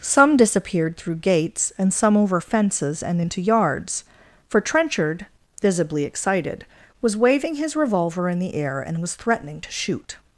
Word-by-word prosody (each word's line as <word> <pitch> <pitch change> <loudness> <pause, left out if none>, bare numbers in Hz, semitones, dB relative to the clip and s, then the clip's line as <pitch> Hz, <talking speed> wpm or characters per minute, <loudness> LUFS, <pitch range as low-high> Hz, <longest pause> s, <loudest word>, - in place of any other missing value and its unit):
Some 285 +1 +7
disappeared 190 -8 +2
through 165 -2 -6
gates 165 -1 +1
and 190 -1 +1
some 210 +1 +4
over 195 -4 +2
fences 175 -8 -1
and 175 0 -2
into 170 +2 -3
yards, 220 +4 +1 0.4
for - - +3
Trenchard, 205 - 0 0.3
visibly 170 -7 0
excited, 190 +5 -3 0.4
was 230 -3 +1
waving 275 +7 +3
his 310 +1 -4
revolver 180 - 0
in 175 0 -2
the 185 0 -4
air 140 -2 -3
and 165 - -6
was 175 +1 -4
threatening 185 -11 -3
to - - -13
shoot. - - -5
185 Hz, 155 wpm, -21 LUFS, 165-225 Hz, 0.4 s, Some